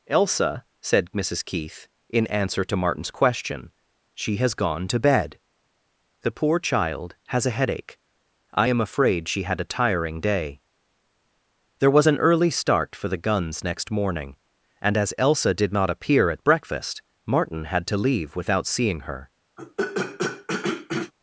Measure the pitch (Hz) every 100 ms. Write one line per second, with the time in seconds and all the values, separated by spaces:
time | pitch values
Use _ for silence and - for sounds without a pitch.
0 | - 147 196 - 80 78 _ _ - 107
1 | 87 101 - 87 - 87 78 - - _
2 | _ 117 113 104 98 - 95 95 90 -
3 | - - 131 120 - 71 60 _ _ _
4 | _ - - 104 127 - 92 78 90 120
5 | 143 127 76 - _ _ _ _ _ _
6 | _ _ 120 - 151 170 - 117 82 71
7 | 87 - - 127 120 113 127 82 - -
8 | _ _ _ _ _ - 117 120 107 -
9 | 127 90 80 101 90 90 90 - 120 90
10 | 82 80 104 98 76 73 _ _ _ _
11 | _ _ _ _ _ _ _ _ 139 143
12 | 151 147 160 165 170 - - 98 78 -
13 | 95 87 110 104 82 80 90 85 - 104
14 | 98 82 69 67 _ _ _ _ 101 104
15 | 104 - 131 151 107 90 101 101 92 85
16 | - 139 90 78 - 156 - 69 - -
17 | _ _ - 135 175 80 78 87 85 101
18 | 123 120 76 90 87 95 - - 117 82
19 | 65 67 69 _ _ - - - - -
20 | - - - - - - - - - -
21 | - _